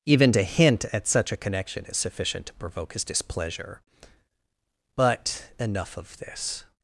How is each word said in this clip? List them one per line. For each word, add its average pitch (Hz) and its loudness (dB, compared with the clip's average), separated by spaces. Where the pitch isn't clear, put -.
Even 139 8
to 104 4
hint 135 4
at 107 -4
such - 2
a 107 -4
connection - -6
is - -8
sufficient - -6
to - -16
provoke - -10
his - -6
displeasure! - -6
But - 0
enough 101 -4
of - -16
this. - -10